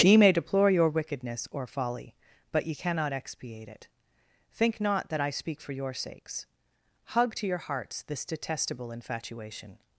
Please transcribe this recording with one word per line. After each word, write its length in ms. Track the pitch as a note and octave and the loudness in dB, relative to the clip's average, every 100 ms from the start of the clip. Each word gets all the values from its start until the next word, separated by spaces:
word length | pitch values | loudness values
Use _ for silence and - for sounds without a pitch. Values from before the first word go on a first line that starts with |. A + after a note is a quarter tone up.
Ye 140 | F3+ G#3+ | 8 10
may 140 | G3+ | 8
deplore 400 | E3+ - G3 G3+ | 6 2 4 6
your 180 | F3+ D#3+ | 6 4
wickedness 580 | D#3 D3+ C3+ B2 A#2 - | 2 -4 -6 -6 -8 -6
or 160 | C#3+ B2+ | -8 -6
folly, 480 | - B2 A#2+ B2+ _ _ _ _ | -4 -4 -4 -10 _ _ _ _
but 140 | D#3+ | -2
ye 80 | - | -2
cannot 400 | D3+ F3+ E3+ D3+ | -4 -2 0 0
expiate 540 | C#3 - - B2 A2 A2 | -4 -8 -12 -12 -12 -12
it. 200 | A2 - _ _ _ _ _ _ | -16 -20 _ _ _ _ _ _
"Think 280 | - A#3 - | 0 0 2
not 300 | G#3 G3+ - | 0 0 0
that 120 | D3+ | -2
I 80 | C#3+ | 0
speak 320 | - - D3 | -2 -6 -8
for 120 | - | -8
your 200 | C3+ C3+ | -6 -4
sakes. 540 | B2+ - - - - - _ _ _ _ _ | -4 -8 -10 -10 -10 -10 _ _ _ _ _
Hug 320 | - A#3 A#3+ | -2 2 2
to 140 | - G3 | 0 -2
your 100 | F3+ | -2
hearts 460 | - C3+ - - | -4 -6 -6 -12
this 200 | - C#3+ | -8 -8
detestable 680 | - D#3 - D#3 - B2+ A#2+ | -6 -6 -4 -2 -2 -4 -6
infatuation. 880 | A#2 - A#2 - A#2 G#2+ - G2+ G2 _ | -8 -6 -6 -6 -10 -10 -10 -14 -18 _